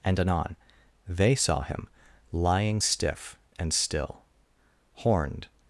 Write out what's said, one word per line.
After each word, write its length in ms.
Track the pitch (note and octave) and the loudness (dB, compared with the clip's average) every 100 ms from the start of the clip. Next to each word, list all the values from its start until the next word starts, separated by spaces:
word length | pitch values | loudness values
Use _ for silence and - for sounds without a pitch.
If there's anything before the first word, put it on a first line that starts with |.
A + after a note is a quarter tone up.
And 160 | G2 F#2 | 2 2
anon 360 | F#2 F2 - F2+ _ _ _ _ - | 2 0 -2 -10 _ _ _ _ -10
they 280 | F2 G2+ | 2 4
saw 260 | C3+ - C#2+ | 4 2 0
him 260 | - - - _ - - _ | -2 -8 -10 _ -20 -20 _
lying 500 | E2+ F2 F#2 G#2+ G#2+ | 0 2 2 2 0
stiff 600 | - - D#2+ - - - _ - | 0 0 -2 -4 -14 -18 _ -6
and 160 | E2 | -2
still. 500 | - - D#2+ C#2 - _ _ _ _ _ _ _ - | -2 -2 -4 -4 -10 _ _ _ _ _ _ _ -2
Horned 520 | A#2+ F#2+ C#2+ - - _ | 2 2 0 -6 -14 _